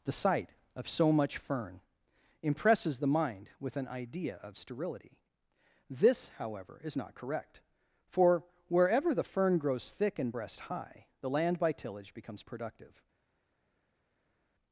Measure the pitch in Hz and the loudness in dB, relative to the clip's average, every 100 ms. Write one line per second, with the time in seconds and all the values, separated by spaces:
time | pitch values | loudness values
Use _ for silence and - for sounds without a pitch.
0 | - - 196 151 90 _ _ - - - | -4 0 2 0 -4 _ _ -12 -8 2
1 | 160 156 143 - - 131 98 95 _ _ | 4 4 2 -4 -6 -6 -6 -14 _ _
2 | _ _ _ _ 151 143 214 226 165 123 | _ _ _ _ -2 2 4 4 2 -2
3 | 135 151 147 98 101 _ 139 143 127 127 | 0 2 0 -6 -16 _ -8 -6 -8 -8
4 | 120 156 151 90 104 98 - 123 175 110 | -10 -8 -8 -8 -14 -14 -14 -8 -8 -10
5 | - _ _ _ _ _ _ _ _ 131 | -14 _ _ _ _ _ _ _ _ 4
6 | 208 254 - - 117 104 95 - 156 139 | 4 4 -6 -8 -8 -8 -14 -10 -6 -6
7 | 92 - 123 147 - - _ _ _ _ | -6 -10 -6 -6 -8 -20 _ _ _ _
8 | _ - 180 175 - _ _ 175 180 233 | _ 4 6 6 0 _ _ 4 6 4
9 | 339 202 - 196 190 175 143 127 - - | 2 0 0 2 4 4 2 -2 -6 -2
10 | 202 - 127 117 104 - - 175 - - | -2 0 -4 -4 -10 -12 -10 -10 -10 -18
11 | _ _ 131 143 170 175 165 - 120 101 | _ _ -2 0 0 2 0 -2 -8 -10
12 | 101 - - 104 - 117 113 _ 71 _ | -12 -14 -14 -14 -12 -10 -10 _ -20 _
13 | _ _ _ _ _ _ _ _ _ _ | _ _ _ _ _ _ _ _ _ _
14 | _ _ _ _ _ _ _ | _ _ _ _ _ _ _